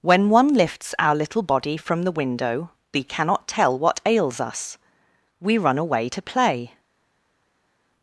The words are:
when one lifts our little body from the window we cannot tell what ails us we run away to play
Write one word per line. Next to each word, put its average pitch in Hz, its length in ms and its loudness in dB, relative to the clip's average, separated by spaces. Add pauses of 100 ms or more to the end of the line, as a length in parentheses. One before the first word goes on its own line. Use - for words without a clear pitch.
when 185 280 4
one 262 240 6
lifts - 420 0
our 151 180 2
little 151 280 -2
body 147 340 0
from 170 260 -4
the 185 80 -2
window 131 600 -4 (220)
we 139 100 -2
cannot - 440 -4
tell 135 300 0
what 151 280 0
ails 196 340 0
us - 380 -8 (640)
we 214 180 0
run 147 200 2
away 135 320 -2
to 185 140 -8
play 143 520 -2 (1300)